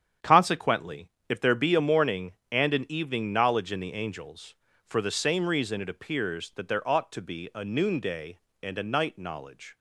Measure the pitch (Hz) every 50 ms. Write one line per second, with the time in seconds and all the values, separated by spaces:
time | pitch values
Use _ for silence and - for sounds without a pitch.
0 | _ _ _ _ - - 156 175 180 - 175 - - - 117 - - 87 76 73
1 | 90 _ _ _ _ _ 120 - - 127 120 117 139 165 175 160 147 147 156 156
2 | 151 131 98 92 92 90 - _ _ _ 120 123 143 151 147 139 131 - 156 160
3 | 165 139 127 117 110 104 101 113 120 123 120 113 92 90 101 95 92 90 73 107
4 | 110 110 90 85 76 73 78 - - - - _ _ _ _ _ _ _ - 117
5 | 101 101 - - - 147 170 185 175 175 170 147 123 101 107 101 98 90 90 _
6 | - - 160 143 110 92 82 85 82 - _ - 98 - 110 104 - 127 139 160
7 | 135 _ - - 92 92 87 82 87 - _ 107 104 101 107 139 185 214 185 139
8 | 95 98 85 82 76 82 87 _ _ _ _ _ - 95 92 101 101 107 127 147
9 | 160 156 - - 92 87 80 76 67 69 65 _ - - - _